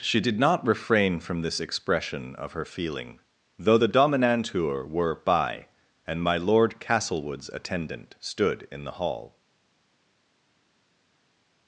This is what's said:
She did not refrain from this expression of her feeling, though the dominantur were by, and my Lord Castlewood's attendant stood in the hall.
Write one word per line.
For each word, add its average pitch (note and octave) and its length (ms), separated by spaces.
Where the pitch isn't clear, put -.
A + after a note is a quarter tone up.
She - 160
did G#2 200
not D#3 260
refrain G2+ 540
from E2+ 240
this D#2+ 160
expression D#2 760
of B1+ 160
her D#2 120
feeling, C2+ 540
though G#2+ 180
the A2+ 140
dominantur A#2+ 1000
were D#2+ 300
by, C#2 500
and E2+ 160
my E2+ 160
Lord G#2+ 420
Castlewood's D2+ 720
attendant D2+ 720
stood - 500
in C#2+ 140
the C#2 160
hall. B1 380